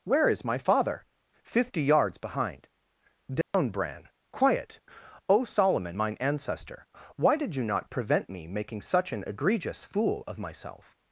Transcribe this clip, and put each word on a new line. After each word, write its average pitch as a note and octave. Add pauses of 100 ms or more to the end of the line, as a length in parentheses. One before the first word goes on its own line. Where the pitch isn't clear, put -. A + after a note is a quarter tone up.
'Where C4
is G#2
my A#2+
father?' F#3 (380)
'Fifty A3+
yards C3+
behind. G#2 (640)
Down, D#3
Bran! D#2+ (240)
Quiet! - (480)
O A3+
Solomon, B2
mine G#2+
ancestor, C#3 (300)
why G3+
did A#3+
you B2+
not G#2
prevent B2+
me F2
making G#2
such -
an G#2+
egregious C3+
fool F#3+
of -
myself? - (160)